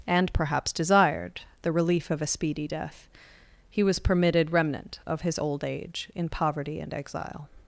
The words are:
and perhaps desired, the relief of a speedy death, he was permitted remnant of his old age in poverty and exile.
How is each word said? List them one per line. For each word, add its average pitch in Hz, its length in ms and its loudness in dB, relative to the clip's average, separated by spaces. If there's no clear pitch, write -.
and 180 260 2
perhaps 147 400 0
desired, 160 680 2
the 127 100 -2
relief 170 380 0
of 156 120 -2
a 156 60 -2
speedy 151 400 -4
death, 156 420 -10
he 208 120 2
was 190 160 4
permitted 170 520 4
remnant 160 560 0
of 156 160 -4
his 170 160 -2
old 147 260 -2
age 135 500 -8
in 170 160 -4
poverty 156 500 -4
and - 140 -8
exile. - 560 -10